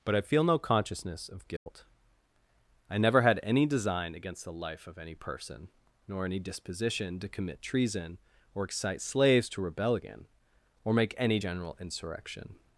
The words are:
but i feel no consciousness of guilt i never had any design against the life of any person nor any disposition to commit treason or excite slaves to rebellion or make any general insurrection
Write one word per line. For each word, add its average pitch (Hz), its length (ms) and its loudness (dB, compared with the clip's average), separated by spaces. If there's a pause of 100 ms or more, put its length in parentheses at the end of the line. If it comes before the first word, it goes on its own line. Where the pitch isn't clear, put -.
but 104 120 0
i 101 60 4
feel 151 220 4
no 170 140 4
consciousness - 720 -2
of - 180 -16
guilt - 380 -12 (1040)
i 101 80 -2
never 113 240 8
had 117 220 6
any 131 220 4
design 95 500 0
against 85 280 -10
the 90 80 -10
life 82 360 -8
of 82 100 -16
any 80 180 -12
person 69 540 -12 (380)
nor 95 180 -4
any 92 140 -2
disposition 92 800 -6
to 98 100 -8
commit 92 320 -6
treason 98 560 -2 (360)
or 98 100 -4
excite 95 380 -4
slaves 135 480 6
to - 120 -6
rebellion 90 680 -2 (560)
or 110 100 2
make 113 240 4
any 110 220 4
general 90 440 -4
insurrection - 760 -10 (240)